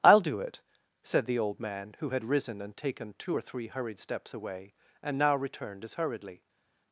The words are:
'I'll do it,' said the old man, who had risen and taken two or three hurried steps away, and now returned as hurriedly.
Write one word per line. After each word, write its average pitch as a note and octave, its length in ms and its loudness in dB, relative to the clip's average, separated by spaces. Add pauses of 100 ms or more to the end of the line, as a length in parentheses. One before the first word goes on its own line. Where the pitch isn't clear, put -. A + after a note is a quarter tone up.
'I'll G3 180 12
do C#3 180 -2
it,' - 220 -6 (420)
said C3 240 2
the B2 100 0
old G#2 220 -2
man, G2+ 400 -8
who D3 100 -4
had B2 160 -2
risen A#2+ 380 -2
and G#2 160 -10
taken B2+ 380 -8
two E3 220 -6
or B2+ 80 0
three A#2 280 -10
hurried A2 320 -8
steps - 340 -8
away, G2 400 -10 (260)
and C#3+ 160 -4
now C#3+ 200 4
returned A2+ 480 -6
as A2 100 -12
hurriedly. G2+ 480 -6 (500)